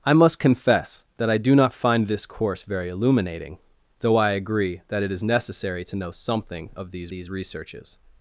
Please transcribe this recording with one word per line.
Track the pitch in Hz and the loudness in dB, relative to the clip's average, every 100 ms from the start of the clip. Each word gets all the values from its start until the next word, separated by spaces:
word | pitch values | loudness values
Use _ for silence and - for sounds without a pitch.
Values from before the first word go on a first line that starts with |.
I | - | 4
must | 156 165 - | 6 6 6
confess | - 123 - 101 - - _ _ | 2 4 4 2 0 -16 _ _
that | 113 | 0
I | 110 | 2
do | 113 | 6
not | 139 131 | 6 4
find | - 120 117 104 | 2 0 2 0
this | 104 | -2
course | - - 110 90 | -6 -4 -2 -2
very | - 95 90 | -6 -6 -6
illuminating, | 92 123 131 90 82 76 78 _ _ _ _ | -2 2 2 0 -8 -12 -14 _ _ _ _
though | 117 110 | 2 4
I | 104 | 2
agree | 98 98 107 95 87 _ | 0 -2 0 0 -4 _
that | 104 | -4
it | 101 | -2
is | 92 | -2
necessary | 104 117 - - 98 90 | 0 0 -2 -6 -6 -6
to | 90 | -6
know | 98 90 | -6 -8
something | - - 113 - 85 80 | -8 -4 -4 -4 -12 -12
of | - 92 | -14 -12
these | 90 85 | -10 -10
these | 92 87 | -12 -8
researches. | 95 95 80 82 - - - - _ | -8 -8 -10 -14 -16 -18 -20 -20 _